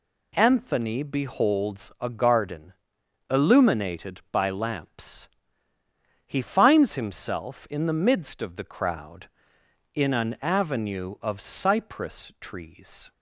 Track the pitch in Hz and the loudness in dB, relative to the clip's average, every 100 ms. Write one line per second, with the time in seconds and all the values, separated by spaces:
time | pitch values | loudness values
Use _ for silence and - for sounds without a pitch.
0 | _ _ _ - 226 254 - 131 113 117 | _ _ _ 4 4 4 0 -2 -2 -4
1 | 147 143 135 - 107 101 104 98 - - | -2 -4 -4 0 0 2 -2 -6 -14 -8
2 | 123 113 120 120 95 82 82 _ _ _ | -8 2 4 4 2 -8 -14 _ _ _
3 | _ _ _ 135 151 269 240 117 98 87 | _ _ _ 2 6 6 6 2 -2 -4
4 | 98 92 _ 104 98 95 113 98 - - | -8 -12 _ 0 0 -2 -4 -6 -10 -16
5 | - - - _ _ _ _ _ _ _ | -14 -14 -18 _ _ _ _ _ _ _
6 | _ _ _ 139 123 - 233 311 262 - | _ _ _ -4 0 6 6 8 4 0
7 | 107 - - 90 98 - - 147 165 156 | -6 -6 -6 -6 -6 -14 -10 -4 -2 2
8 | 202 262 151 - 98 90 98 - 92 82 | 2 0 -4 -8 -8 -8 -12 -2 -2 -2
9 | 76 85 - _ _ _ _ _ _ - | -10 -18 -20 _ _ _ _ _ _ 0
10 | 139 127 113 - 151 190 170 127 104 98 | 2 2 0 -4 -2 0 0 -2 -2 -4
11 | 92 101 110 101 - - 185 220 - - | -6 -4 -4 -4 -8 -2 0 0 -2 -8
12 | 90 - - _ - 92 82 - - - | -8 -8 -16 _ -12 -12 -12 -18 -18 -16
13 | - _ | -18 _